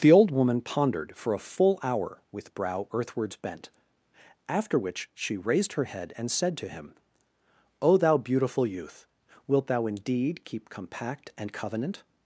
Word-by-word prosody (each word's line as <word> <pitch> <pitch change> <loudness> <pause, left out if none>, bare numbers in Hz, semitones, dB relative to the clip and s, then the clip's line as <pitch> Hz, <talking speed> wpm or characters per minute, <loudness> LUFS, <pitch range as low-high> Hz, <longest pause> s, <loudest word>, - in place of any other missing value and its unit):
The 150 - +10
old 200 +4 +11
woman 125 -3 +3
pondered 140 -2 -1
for - - -3
a - - -3
full 190 +1 +4
hour 125 -1 -3
with - - -12
brow 90 +2 -3
earthwards 115 -3 -3
bent; - - -10 0.8
after - - +1
which - - -6
she 105 - -3
raised 195 - +1
her 145 - 0
head 95 -8 -9
and 120 +1 -3
said 180 -1 +1
to - - -7
him, 75 -2 -14 0.9
"O 185 - +8
thou 160 -4 +6
beautiful 130 -1 +1
youth, 95 -6 -8 0.4
wilt 135 0 +2
thou 120 -3 +1
indeed 125 - -2
keep 110 -1 -10
compact 120 - -9
and 105 -1 -8
covenant?" 120 - -5
125 Hz, 160 wpm, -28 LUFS, 110-145 Hz, 0.9 s, old